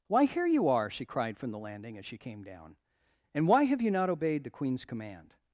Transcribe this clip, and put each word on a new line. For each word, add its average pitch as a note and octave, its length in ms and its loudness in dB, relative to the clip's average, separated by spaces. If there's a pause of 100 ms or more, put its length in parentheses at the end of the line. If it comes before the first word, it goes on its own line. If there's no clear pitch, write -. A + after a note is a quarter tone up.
"Why, B3 180 6
here F4 220 0
you D4 200 4
are!" A#2 220 2
she - 160 -8
cried A2+ 320 -4
from B2 140 -6
the G#2+ 80 -8
landing G#2+ 380 -10
as F#2+ 80 -16
she A#2 120 -12
came G#2+ 260 -14
down, E2+ 320 -16 (580)
"and D#3 140 2
why B3 160 8
have C4 180 2
you A3+ 100 2
not F#3 180 2
obeyed D#3 340 -2
the B2+ 60 -10
Queen's C3 360 -4
command?" G#2 520 -12 (180)